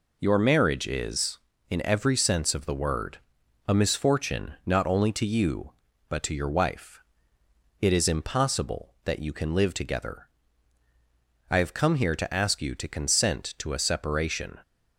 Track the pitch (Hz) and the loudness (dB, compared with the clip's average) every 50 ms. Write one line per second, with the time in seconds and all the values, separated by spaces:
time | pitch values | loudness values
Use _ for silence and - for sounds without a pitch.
0 | _ _ _ _ - 98 104 101 104 127 151 160 117 80 69 64 - - 67 65 | _ _ _ _ 2 2 4 4 4 4 4 4 4 4 2 0 -4 -4 -4 -4
1 | 60 55 55 - - - - _ _ _ _ _ _ _ 92 85 - - 107 104 | -4 -4 -4 -4 -4 -6 -6 _ _ _ _ _ _ _ -4 -2 0 0 0 0
2 | - 135 135 123 - - 98 85 76 - - 73 - - 71 67 71 73 67 58 | 2 0 0 2 2 2 2 2 0 -2 -2 -2 -4 -4 -4 -2 -2 -2 -2 -2
3 | 50 50 - - _ _ _ _ _ _ _ _ _ - 101 101 104 - - - | -6 -8 -12 -16 _ _ _ _ _ _ _ _ _ 2 4 4 4 4 0 0
4 | - 143 139 139 - - - 53 50 - - - _ 90 90 95 90 82 92 98 | 2 2 2 2 0 -4 -6 -6 -6 -10 -14 -10 _ 2 2 2 4 4 4 4
5 | 104 110 107 - 117 104 110 113 104 80 64 50 50 - _ _ _ _ _ _ | 4 2 2 0 -2 0 2 2 2 2 0 -2 -8 -14 _ _ _ _ _ _
6 | _ _ 82 73 - - 80 69 71 71 73 87 92 76 - - - - - - | _ _ -6 -6 -4 -4 -4 -2 -2 0 2 2 2 2 -2 -8 -16 -20 -20 -20
7 | _ _ _ _ _ _ _ _ _ _ _ _ _ _ _ _ - 98 90 87 | _ _ _ _ _ _ _ _ _ _ _ _ _ _ _ _ 2 4 4 4
8 | 80 85 80 80 - - - 127 135 135 - - 78 - - - - _ _ _ | 4 2 0 0 -2 -2 0 0 0 0 0 -2 -4 -4 -6 -10 -10 _ _ _
9 | _ - 69 - 76 76 71 - 80 78 82 92 101 92 - - 73 - 69 60 | _ -4 -4 -4 -4 -8 -4 -4 -4 0 2 2 2 2 2 -4 -4 -4 -4 -4
10 | - 55 - - - _ _ _ _ _ _ _ _ _ _ _ _ _ _ _ | -4 -8 -10 -12 -16 _ _ _ _ _ _ _ _ _ _ _ _ _ _ _
11 | _ _ _ _ _ _ _ _ _ _ - 90 90 - - - 147 156 170 131 | _ _ _ _ _ _ _ _ _ _ 2 2 2 2 0 0 2 2 4 2
12 | 113 85 80 - - - - 92 101 104 - - 78 67 62 - - 78 - 78 | 2 0 0 0 -2 -4 0 -2 0 0 0 -2 -2 -6 -6 -6 -8 -8 -6 -6
13 | 73 71 - - - 104 76 58 - - - _ - 78 69 67 - - 82 - | 0 0 2 2 2 0 0 -2 -6 -14 -12 _ -6 -4 -4 -2 -2 -2 -2 -2
14 | - 78 76 76 82 82 - - - - - - _ _ _ _ _ _ _ | -2 -2 0 0 0 -2 -2 -6 -8 -10 -12 -18 _ _ _ _ _ _ _